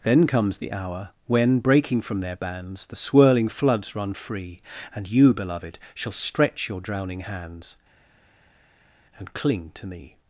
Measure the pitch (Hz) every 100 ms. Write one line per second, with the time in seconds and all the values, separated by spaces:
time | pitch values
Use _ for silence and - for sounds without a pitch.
0 | 113 135 170 123 104 95 - 98 92 90
1 | 98 _ - 120 120 127 127 139 143 120
2 | - 101 92 90 90 90 90 95 - -
3 | - 135 135 127 110 - 143 110 - 107
4 | 101 98 - 104 90 87 - - - -
5 | 95 117 139 107 92 87 82 - - -
6 | 117 - - - 147 - - 95 95 98
7 | 95 90 95 95 85 85 - - _ _
8 | _ _ _ _ _ _ _ _ _ _
9 | _ - 95 - 147 104 82 - 98 90
10 | 67 _